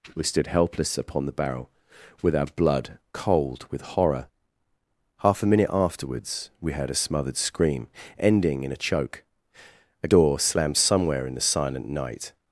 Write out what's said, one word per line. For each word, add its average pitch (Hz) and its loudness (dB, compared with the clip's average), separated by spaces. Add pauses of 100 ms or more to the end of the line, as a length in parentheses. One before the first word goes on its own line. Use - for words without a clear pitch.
(140)
We 82 -6
stood 78 0
helpless 85 0
upon 69 -4
the 69 -6
barrel 65 -6 (520)
with 85 2
our 73 0
blood 71 0 (140)
cold 71 0
with 69 -8
horror. 73 0 (920)
Half 101 2
a 107 0
minute 104 4
afterwards 71 -4 (100)
we 80 -4
heard 69 -4
a 69 -6
smothered 67 -2
scream, 69 0 (300)
ending 87 2
in 67 -6
a 69 -8
choke. - -4 (800)
A 82 -6
door 78 6
slammed 76 0
somewhere 80 2
in 64 -8
the 65 -8
silent 65 -2
night. 67 -8 (180)